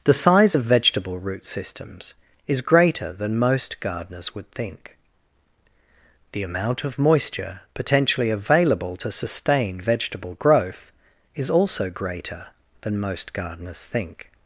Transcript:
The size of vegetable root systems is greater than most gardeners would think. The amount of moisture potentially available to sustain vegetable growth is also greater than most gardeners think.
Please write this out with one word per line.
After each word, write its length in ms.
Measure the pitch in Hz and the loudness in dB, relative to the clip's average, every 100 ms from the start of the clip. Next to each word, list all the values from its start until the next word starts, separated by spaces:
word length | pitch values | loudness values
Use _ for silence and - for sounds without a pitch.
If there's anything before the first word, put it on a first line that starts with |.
The 100 | - | 4
size 420 | 139 180 185 214 | 4 6 6 6
of 100 | 151 | 2
vegetable 560 | 113 123 - - 92 92 | 4 4 4 0 -6 -6
root 260 | 95 95 | -6 -8
systems 720 | - - - - - 90 - - _ _ - | -6 -8 -8 -12 -14 -12 -14 -14 _ _ -2
is 140 | 131 | -2
greater 500 | - 165 175 - 85 | 4 6 6 2 -6
than 260 | 92 107 113 | -4 -2 2
most 440 | 123 131 - - | 2 2 -2 -8
gardeners 520 | 98 87 87 90 87 | -8 -6 -10 -10 -10
would 160 | 104 - | -10 -12
think. 440 | - 110 - - _ _ _ _ _ _ _ _ _ _ _ _ _ _ | -8 -8 -10 -20 _ _ _ _ _ _ _ _ _ _ _ _ _ _
The 120 | 104 | -8
amount 420 | 92 87 107 127 | -6 -4 -4 -2
of 140 | 143 127 | -4 2
moisture 640 | 147 156 - - 92 92 _ | 4 4 2 -6 -8 -12 _
potentially 560 | - - 139 135 - 117 | -8 2 2 2 0 0
available 680 | 104 101 156 170 98 92 92 | -2 4 4 6 2 -2 -6
to 140 | 113 | -2
sustain 680 | - - - - 143 104 92 | -2 -2 -2 0 0 0 -2
vegetable 540 | 92 117 - 95 90 90 | 0 0 -2 -8 -10 0
growth 540 | 147 143 92 - - _ _ _ _ | 4 4 2 -10 -20 _ _ _ _
is 140 | - 135 | -8 0
also 400 | 170 196 - 92 | 2 2 -2 -4
greater 600 | 90 92 90 - 85 - _ _ _ | -4 -6 -6 -10 -12 -14 _ _ _
than 160 | 107 104 | -4 -2
most 340 | 101 90 - | -2 -6 -8
gardeners 520 | - 87 82 90 85 | -8 -8 -10 -10 -10
think. 460 | - 123 82 - - _ | -4 -4 -4 -12 -20 _